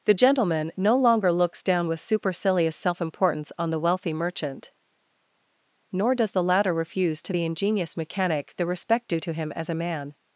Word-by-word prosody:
The 210 - +6
gentleman 185 - +3
no 210 +6 +4
longer 230 -7 +4
looks 175 0 +1
down 175 -2 +1
with 165 0 -2
supercilious 185 -5 +1
self 180 -2 -2
importance 160 -2 -1
on 170 -1 -2
the 160 -1 -1
wealthy 170 0 0
merchant, 160 -4 -4 1.2
nor 210 +8 +2
does 230 -5 +1
the 185 -2 0
latter 185 +1 +3
refuse 165 0 -2
to 190 - -4
the 175 -2 0
ingenious 175 +2 -1
mechanic 165 -2 -2
the 175 - 0
respect 225 +7 0
due 165 -2 -1
to 165 0 -3
him 155 -1 -5
as 165 +2 -6
a 165 - -1
man. 160 -4 -5
175 Hz, 180 wpm, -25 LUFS, 165-190 Hz, 1.2 s, The